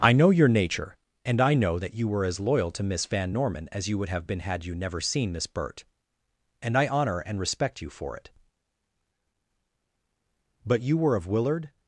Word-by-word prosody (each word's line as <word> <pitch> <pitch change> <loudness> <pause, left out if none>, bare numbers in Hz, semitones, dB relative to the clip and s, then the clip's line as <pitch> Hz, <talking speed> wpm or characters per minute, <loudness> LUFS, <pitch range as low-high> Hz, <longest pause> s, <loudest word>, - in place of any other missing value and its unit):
I 115 +1 +9
know 160 +9 +8
your 165 -6 +7
nature, 105 -8 +1 0.3
and 125 -1 0
I 130 +3 +6
know 105 - +2
that 90 0 -7
you 115 0 -2
were 105 -2 -1
as 90 -1 -3
loyal 105 -4 +1
to 90 - -7
Miss 95 -4 -1
Van 95 -2 -3
Norman 115 - -2
as 100 0 -4
you 105 -1 -1
would 100 - -3
have 90 -2 -6
been 100 - -3
had 90 -1 -5
you 90 - -7
never 90 -1 -6
seen 120 -11 0
Miss 80 -1 -3
Burt, - - -8 0.8
and 115 +2 -1
I 140 +2 +5
honor 140 -10 0
and 105 +3 -7
respect 95 -2 -2
you - - -9
for - - -10
it. - - -17 2.3
But 120 -2 +2
you 145 +6 +1
were 155 -7 +3
of 90 -3 -7
Willard?" 140 - -1
105 Hz, 200 wpm, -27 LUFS, 90-130 Hz, 2.3 s, I